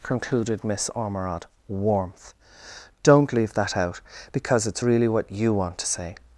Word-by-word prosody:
concluded 115 -4 -2
Miss 105 -2 -2
Ormerod, 95 -6 -5 0.2
warmth. 100 -2 -2 0.7
"Don't 145 -2 +7
leave 110 -3 0
that 105 -1 -1
out, 90 -3 -2 0.3
because - - +1
it's - - -4
really 120 -1 +4
what 110 -3 -1
you 110 +3 0
want 90 -3 -2
to - - -3
say. 85 -1 -3
105 Hz, 150 wpm, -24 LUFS, 95-115 Hz, 0.7 s, Don't